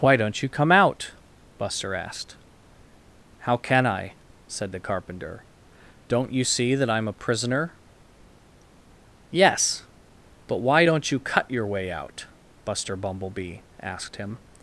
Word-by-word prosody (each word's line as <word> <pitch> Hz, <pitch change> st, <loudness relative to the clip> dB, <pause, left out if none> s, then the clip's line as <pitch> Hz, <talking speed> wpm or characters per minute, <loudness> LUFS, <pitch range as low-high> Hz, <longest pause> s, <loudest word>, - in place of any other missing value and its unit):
"Why 135 Hz, +1 st, +8 dB
don't 105 Hz, -3 st, -1 dB
you 135 Hz, -, -2 dB
come 145 Hz, +5 st, +2 dB
out?" 195 Hz, +1 st, +6 dB, 0.5 s
Buster -, -, -4 dB
asked. -, -, -8 dB, 1.1 s
"How 120 Hz, -, +1 dB
can 130 Hz, +1 st, +3 dB
I?" 120 Hz, -, -3 dB, 0.3 s
said 105 Hz, -3 st, -7 dB
the 95 Hz, -, -9 dB
Carpenter. 90 Hz, -1 st, -8 dB, 0.6 s
"Don't 120 Hz, +1 st, 0 dB
you 130 Hz, 0 st, 0 dB
see 125 Hz, +1 st, +2 dB
that 135 Hz, -2 st, +1 dB
I'm 110 Hz, 0 st, 0 dB
a 105 Hz, -, -5 dB
prisoner?" 125 Hz, -, -2 dB, 1.5 s
"Yes! -, -, +5 dB, 0.6 s
But -, -, -3 dB
why 150 Hz, +7 st, +6 dB
don't 160 Hz, -3 st, +3 dB
you 135 Hz, -, 0 dB
cut 125 Hz, -, 0 dB
your 120 Hz, -5 st, -2 dB
way 95 Hz, -2 st, -4 dB
out?" 80 Hz, -, -10 dB, 0.4 s
Buster 95 Hz, -, -4 dB
Bumblebee 95 Hz, -2 st, -8 dB, 0.3 s
asked -, -, -9 dB
him. 105 Hz, +4 st, -10 dB
120 Hz, 135 wpm, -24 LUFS, 100-135 Hz, 1.5 s, Why